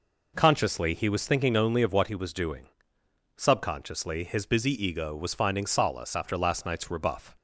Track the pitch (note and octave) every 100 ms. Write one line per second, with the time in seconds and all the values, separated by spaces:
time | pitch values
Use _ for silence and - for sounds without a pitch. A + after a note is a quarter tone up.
0 | _ _ _ - D#3+ D3 G#2+ - E2 E2+
1 | G#2+ G2+ - C#3 C3 A2 A2 A#2 A2+ G2
2 | F#2 G2+ F2+ F#2 E2 C2+ B1+ _ _ _
3 | _ _ _ - - B2+ - D2 - -
4 | F2 E2 F2 A2 - A#2+ B2 B2+ G2 D#2+
5 | D#2 D#2 F2 - G#2 G2 G2+ - G2+ B1
6 | A#1+ E2+ - F#2 F2 E2+ F2 E2+ - E2+
7 | E2 - - -